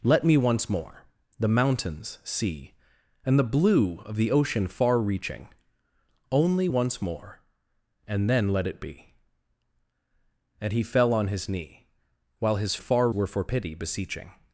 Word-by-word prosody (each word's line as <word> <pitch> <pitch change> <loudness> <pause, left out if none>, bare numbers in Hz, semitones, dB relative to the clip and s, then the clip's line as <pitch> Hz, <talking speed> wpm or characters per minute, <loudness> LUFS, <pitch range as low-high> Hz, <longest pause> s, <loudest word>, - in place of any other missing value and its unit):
"Let 155 - +5
me 165 -1 +6
once 120 -4 +3
more 95 -8 -6 0.3
the 110 - +1
mountains 115 - 0
see, 70 -4 -3 0.5
And 130 +1 +3
the 130 -5 +2
blue 140 - +3
of 110 +1 -11
the 110 +1 +1
ocean 135 -8 +2
far 120 +6 +2
reaching, 100 -4 -4 0.8
Only 180 +7 +3
once 125 -6 0
more, 85 -6 -8 0.7
and 100 -1 -1
then 125 -6 +3
let 95 -1 0
it - - -7
be!" - - -14 1.5
And 105 0 -3
he 115 +1 0
fell 120 -2 +3
on 110 -3 +1
his 95 -1 -4
knee, 90 -5 -8 0.5
While 110 -1 +1
his 100 -1 -1
far 125 -1 +2
were 100 -2 -1
for 100 -1 -3
pity 100 -11 -4
beseeching. 85 +4 -5
110 Hz, 150 wpm, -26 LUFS, 95-125 Hz, 1.5 s, me